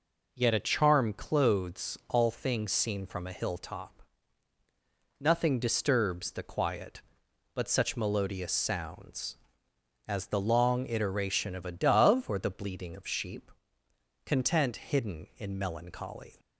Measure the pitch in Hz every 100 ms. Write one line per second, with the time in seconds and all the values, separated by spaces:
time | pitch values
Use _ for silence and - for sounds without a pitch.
0 | _ _ _ - 120 110 - - 151 147
1 | 113 101 - 147 131 101 90 90 - -
2 | - 123 117 - 131 117 107 - - 101
3 | 95 92 90 90 107 90 - 92 92 -
4 | - _ _ _ _ _ _ _ _ _
5 | _ _ 143 165 160 127 117 - - 127
6 | 101 90 - - - - 87 90 92 -
7 | _ _ _ _ _ - 120 - 127 120
8 | 107 104 98 95 90 - - 95 82 87
9 | - - - - _ _ _ _ _ _
10 | - 101 - 104 101 117 123 123 127 113
11 | 101 98 98 - 104 92 90 87 147 107
12 | 135 254 - 101 101 - 101 92 85 85
13 | - - 90 104 - _ _ _ _ _
14 | _ _ - 139 - 165 135 - - 143
15 | 117 80 85 - 101 98 95 82 87 -
16 | 98 - - - _